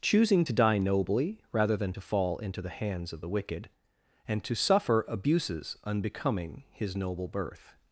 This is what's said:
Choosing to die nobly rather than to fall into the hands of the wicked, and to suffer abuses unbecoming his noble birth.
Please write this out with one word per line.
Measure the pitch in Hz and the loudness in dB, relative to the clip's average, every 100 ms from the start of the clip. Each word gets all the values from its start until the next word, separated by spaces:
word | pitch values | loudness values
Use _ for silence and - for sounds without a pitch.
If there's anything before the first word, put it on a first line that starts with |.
Choosing | - 208 226 185 | 4 4 6 4
to | 170 | 4
die | 117 113 107 | 4 4 4
nobly | 95 98 92 107 165 220 _ | 4 2 2 0 -2 -6 _
rather | 113 107 104 | 0 2 2
than | 98 | 0
to | 90 | -4
fall | - 101 92 87 | -2 0 0 -2
into | 104 98 | -6 -6
the | 85 - | -8 -4
hands | 107 90 87 | -4 -4 -6
of | 80 | -8
the | 85 | -4
wicked, | 101 - - 107 _ _ _ _ _ - | -4 -4 -8 -8 _ _ _ _ _ -4
and | 107 | -4
to | - | -2
suffer | 117 - 196 - 113 - | -2 4 2 4 2 2
abuses | 98 139 165 - 82 - - | -2 0 0 0 -6 -8 -10
unbecoming | 104 104 101 - 139 101 85 - - | -4 -4 -4 -4 -2 -2 -4 -12 -18
his | - 101 98 | -6 -4 -2
noble | 95 87 90 | -4 -4 -6
birth. | 101 87 - - _ _ | -4 -6 -8 -20 _ _